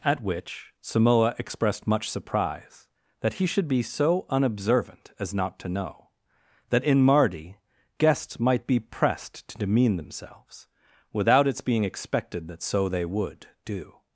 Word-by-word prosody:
At - - +1
which, - - -6
Samoa 115 0 +4
expressed 110 -3 -2
much 110 0 0
surprise, - - -4 0.3
that 110 -1 -1
he 190 - 0
should 180 0 0
be 130 -4 +1
so 160 - +1
unobservant 120 -3 0
as - - -5
not 95 -1 -3
to 95 - -8
know, 95 -3 -6 0.6
that 120 +1 +3
in 135 -2 +5
Mardi, 105 - +3 0.4
guests 155 -2 +2
might 125 +1 +2
be 125 -3 +2
pressed 110 - -3
to - - -12
demean 105 +1 +3
themselves, 80 - -13 0.5
without 140 +1 +5
its 135 - -2
being 115 -4 +1
expected 90 -3 -4
that 85 -1 -11
so 95 -1 0
they 90 -1 -2
would, 100 +3 -5 0.2
do. 95 -8 -9
115 Hz, 150 wpm, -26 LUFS, 100-130 Hz, 0.6 s, in